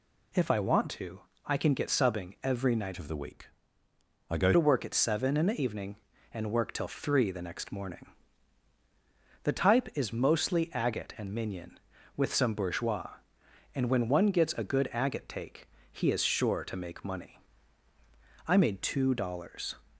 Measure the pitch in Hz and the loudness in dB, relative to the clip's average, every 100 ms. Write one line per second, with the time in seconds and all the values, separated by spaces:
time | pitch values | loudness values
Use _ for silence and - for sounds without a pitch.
0 | _ _ _ - 165 113 101 170 156 - | _ _ _ -2 2 2 4 0 0 -6
1 | 90 92 - _ - 143 156 135 117 - | -8 -10 -20 _ -4 2 2 2 0 2
2 | 127 107 92 - 135 123 127 113 98 92 | 2 2 -8 -6 -2 2 2 2 -2 -6
3 | 76 76 67 - - _ _ _ _ _ | -6 -6 -6 -12 -20 _ _ _ _ _
4 | _ _ _ 82 92 170 151 131 - - | _ _ _ 2 4 6 4 2 0 -2
5 | - 107 131 151 175 240 123 104 98 101 | 0 0 0 2 0 0 -4 -4 -8 -10
6 | _ _ _ 113 107 117 110 - 90 - | _ _ _ -6 -2 0 -2 -4 -6 -6
7 | - 143 104 90 87 - - 101 95 85 | 0 2 2 -2 -8 -8 -8 -6 -6 -10
8 | - - _ _ _ _ _ _ _ _ | -16 -20 _ _ _ _ _ _ _ _
9 | _ _ _ - - 135 185 240 254 - | _ _ _ -4 -4 4 4 4 2 -6
10 | 117 113 135 165 - 170 160 127 120 107 | -4 0 2 2 2 0 0 -2 -2 -2
11 | 80 - 101 110 110 92 85 - _ - | -10 -10 -6 -4 -4 -6 -10 -18 _ -20
12 | - - 135 - 123 107 95 - 117 101 | -14 -4 -2 2 0 2 -2 0 -2 -2
13 | 76 - _ _ _ - _ 139 123 127 | -6 -16 _ _ _ -20 _ -4 0 2
14 | 117 147 208 175 160 - 101 135 135 120 | 4 4 4 4 2 0 0 0 0 0
15 | 135 - - 98 85 - - - - - | -2 -4 -8 -8 -8 -14 -20 -20 -20 0
16 | 160 98 - - 123 92 78 95 87 - | 0 2 0 0 0 0 -2 -6 -8 -8
17 | 98 95 - - _ _ _ _ _ _ | -6 -6 -8 -20 _ _ _ _ _ _
18 | _ - - - - 190 135 98 - 139 | _ -20 -20 -14 2 4 4 2 -4 0
19 | 131 117 92 90 85 - - - _ | 2 2 -2 -4 -10 -10 -10 -12 _